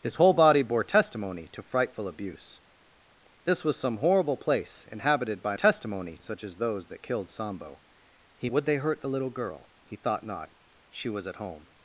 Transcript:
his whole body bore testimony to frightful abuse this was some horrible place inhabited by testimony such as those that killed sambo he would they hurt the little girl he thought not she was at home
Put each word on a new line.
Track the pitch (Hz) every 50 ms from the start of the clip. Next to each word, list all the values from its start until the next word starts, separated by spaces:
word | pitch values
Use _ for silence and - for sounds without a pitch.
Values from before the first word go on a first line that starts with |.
his | - 127 -
whole | - 165 190 180
body | 165 160 156 147 147 127
bore | 110 117 117 107
testimony | - - 214 202 - - 110 101 95 92 85 82 -
to | - -
frightful | - - - 127 127 - - - 104
abuse | 95 80 85 101 95 80 - - - - - _ _ _ _ _ _ _ _ _ _ _ _ _ _ _ _ _
this | 175 185 175 -
was | 156 139
some | - - 127 117
horrible | 104 120 170 190 196 170 143 135
place | - - 156 139 107 87 - - - - -
inhabited | 113 110 - 143 151 127 127 110 107 92
by | - 104 101
testimony | - - 214 202 - - 113 104 95 90 85 80 73
such | - - 107 -
as | - 101 85
those | 92 117 117 107 98 87 -
that | 92 -
killed | - - 127 110 95 -
sambo | - - 110 107 98 82 80 76 69 - _ _ _ _ _ _ _ _ _ _ _
he | _ - 123
would | 117 147 143
they | 151 147
hurt | 139 135 156 151 -
the | - 135
little | 135 135 135 131
girl | 117 127 120 98 80 67 - _ _ _ _
he | _ 107
thought | - - 120 107 - -
not | 110 98 82 78 - _ _ _ _ _ _ _ _
she | - - - 123
was | 107 101 87
at | 95 87
home | - 110 92 82 76 76 - _ _